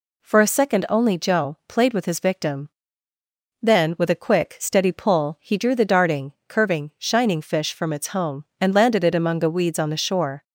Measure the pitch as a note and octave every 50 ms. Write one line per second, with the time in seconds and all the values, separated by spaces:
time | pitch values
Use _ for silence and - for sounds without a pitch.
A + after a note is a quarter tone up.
0 | _ _ _ _ _ - - G#3+ G#3+ G#3 - - C#4 C#4 - G3 F3+ - G3+ A3
1 | A#3+ A3+ F#3 E3 - G3 F3+ E3+ C#3+ C3+ D#3+ _ _ - - A#3 A#3+ C4 A#3 F#3+
2 | - F#3 E3+ - - F#3 F#3 _ - D#3 C#3+ C3+ C#3+ - _ _ _ _ _ _
3 | _ _ _ _ _ _ _ _ _ _ _ _ - A3 A3 F#3 D#3+ D#3 E3+ -
4 | F3 E3 F3 - - - A3 E3+ - - - - - - - G3 F#3 F#3 E3+ -
5 | - A3 F#3 D#3+ D3 D3 D#3+ _ _ - G#3+ F#3+ - A#3+ C4 A#3+ A3 F#3+ G3 F#3
6 | F3+ E3 D#3 C#3 C3 C#3+ _ _ _ _ - A3 A3 G3 F3 D3+ D3 D3+ _ _
7 | - - - A3+ B3 A3 F3 D#3 D3+ - - D#3 D3+ - - - E3+ D#3+ D3+ D3
8 | - - - F#3+ F3 D3+ C3+ C#3 D3+ _ _ _ F#3+ F#3+ G3 G3+ A3 B3 A3 G3
9 | E3+ E3+ E3+ E3+ E3 E3 E3 E3 D#3+ D#3+ E3 F3+ F3 E3+ D#3+ - D#3+ D3+ D#3 D#3
10 | - - G3 F#3 D#3+ C#3 C3+ C#3+ _ _